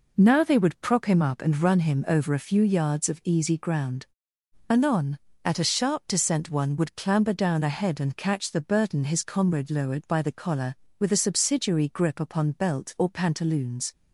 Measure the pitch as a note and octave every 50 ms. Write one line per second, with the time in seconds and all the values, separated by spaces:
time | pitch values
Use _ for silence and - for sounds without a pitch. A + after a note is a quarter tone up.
0 | _ _ _ - F#3+ A3 C4 D4 D#4+ - D4 A#3+ F3+ E3+ - _ - - A#3+ A#3+
1 | - G3+ F#3+ E3+ D#3 C#3 C3 - - D#3+ D3+ D3 D#3+ F3+ F#3+ F3+ D#3+ D#3+ C#3+ C3+
2 | - - E3 D#3 C3 C#3+ C#3+ C#3 - - G3 G3+ G#3+ G#3 G3 F3 D#3 D3 D3 D3+
3 | - - D#3 - _ F3+ E3+ E3 D#3 D3+ E3 D#3 - F3 E3 D3+ C#3 B2+ B2+ C3
4 | - _ _ _ _ _ _ _ _ _ _ - - - A3+ A#3+ C4+ D4+ B3 F3+
5 | C#3+ C#3 C#3+ - _ - - _ _ F3+ E3 - E3 - - - B3 C4+ D4+ -
6 | _ - G3 F3 - - E3+ D3+ E3 - D3+ C#3+ C#3+ C#3 D3 D3 E3 - _ -
7 | - G3 G3 G#3+ G#3+ A3 G3+ - G3+ F3 E3 D#3 D3+ D3 C#3+ - G3+ F#3+ D3 C#3
8 | C#3 C#3 C3+ - - F#3+ G3+ G3 - - - E3 D3 - G3+ G#3+ A3 G3+ - C#3+
9 | C3+ C#3 E3+ D#3+ - - - G3 F#3+ F3+ E3+ D3 C3+ C#3 D3+ D3 C#3 C3 C3 C#3+
10 | - - E3+ D#3+ D3 D3+ - - - F3+ D#3 C3+ B2+ B2+ C3+ _ - - _ _
11 | G#3 E3+ G#3 G3 - G#3 E3+ - - - C#4+ C#4 - G#3+ F3 D#3 D3+ D3 _ -
12 | F3 D#3 - - D#3+ - - E3 D3+ D3+ C#3+ _ F#3+ F#3 C#3+ C3+ - - - -
13 | F#3 F3+ _ - F3+ E3+ D3 - E3+ D#3+ D#3+ D3 B2+ B2 A#2+ B2 - - _ _
14 | _ _